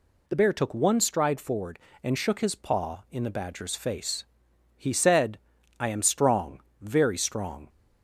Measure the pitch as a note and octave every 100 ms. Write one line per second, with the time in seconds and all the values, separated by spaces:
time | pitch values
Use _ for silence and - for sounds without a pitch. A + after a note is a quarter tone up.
0 | _ _ _ D#3+ G#3 - F#3 A#2 E3+ A3+
1 | - - D3 C#3+ - A2+ F2+ E2+ _ -
2 | B2+ C3 - G#3 G#3+ - - G#2 E2 E2+
3 | _ B2+ A#2+ G2+ F2+ - F#2 - B2+ F2+
4 | - - - _ _ _ _ _ C3+ A#2+
5 | F3+ E3+ A#2 G#2 _ _ _ _ A#2+ G#2+
6 | - - C#3 A2 D2+ C2+ _ _ G#2+ C#3+
7 | C#3 F2+ - A2+ F#2 C#2+ - _ _ _